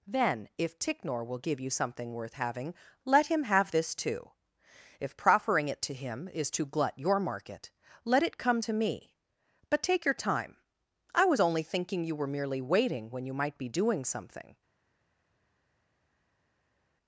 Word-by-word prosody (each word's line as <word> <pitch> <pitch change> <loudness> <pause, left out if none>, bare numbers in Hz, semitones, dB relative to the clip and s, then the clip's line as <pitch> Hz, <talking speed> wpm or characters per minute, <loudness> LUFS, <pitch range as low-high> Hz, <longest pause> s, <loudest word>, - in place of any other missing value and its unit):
Then, 200 - 0
if 165 0 -3
Ticknor 305 - -3
will 125 +2 -6
give 145 +2 -3
you 130 0 -5
something 120 -2 -3
worth 115 -1 -8
having, 125 +4 -4 0.3
let 280 +3 +7
him 320 -1 +1
have 195 -5 +4
this 160 0 +1
too; 460 +2 -4 0.7
if - - -7
proffering 205 -8 +5
it 140 - -5
to 145 - -2
him 135 +5 -8
is 155 -5 -3
to 160 - 0
glut 145 0 -1
your 195 +8 +2
market, 195 - -7 0.3
let 255 +5 +5
it 335 - -1
come 240 -2 +2
to 225 0 -2
me. 215 0 -2 0.5
But 295 - +2
take 365 -1 +2
your 275 - +4
time. - - -2 0.6
I 355 - +7
was 335 -8 +5
only 165 -1 +4
thinking 180 +2 -3
you 165 -1 -3
were 145 -1 -2
merely 140 -1 -3
waiting 130 - +1
when 130 0 -6
you 130 0 -7
might 145 +1 -2
be 130 -3 -7
doing 185 - +1
something. - - -7
165 Hz, 165 wpm, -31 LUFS, -, 0.7 s, let